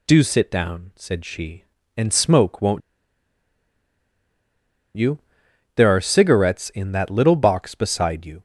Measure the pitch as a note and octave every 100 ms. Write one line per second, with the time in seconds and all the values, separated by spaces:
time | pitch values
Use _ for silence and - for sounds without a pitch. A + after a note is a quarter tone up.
0 | - D#3+ C3+ A#2+ G2+ F#2 E2+ F2 F#2 _
1 | - F2+ - - D#2+ E2 _ _ _ -
2 | A2 - - D#3+ G2 - G2+ G#2 _ _
3 | _ _ _ _ _ _ _ _ _ _
4 | _ _ _ _ _ _ _ _ _ G#2
5 | B2 D3 _ _ _ _ _ - A2 F#2+
6 | - - F#3+ A2+ F#2 F#2 - - G2 F#2+
7 | F#2 G2+ D3 E3 A2 F#2 - - G#2 -
8 | E2+ E2+ E2+ D#2+